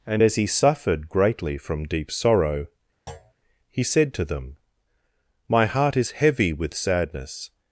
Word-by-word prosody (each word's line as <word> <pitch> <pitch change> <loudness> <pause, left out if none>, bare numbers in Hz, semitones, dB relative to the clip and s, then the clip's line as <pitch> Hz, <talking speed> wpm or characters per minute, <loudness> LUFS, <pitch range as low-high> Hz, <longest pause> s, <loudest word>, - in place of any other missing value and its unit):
And 110 0 +1
as 110 -1 +5
he 105 -1 +1
suffered 140 - +2
greatly 95 -7 0
from 75 +1 -7
deep 80 0 -6
sorrow, 75 -11 +1 1.0
he 130 - -4
said 145 +2 +2
to 90 - -3
them, 70 -3 -9 0.9
"My 115 -1 +4
heart 140 +3 0
is 125 -2 0
heavy 135 - +2
with 80 0 -6
sadness. 85 -8 -3
100 Hz, 140 wpm, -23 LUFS, 75-125 Hz, 1.0 s, as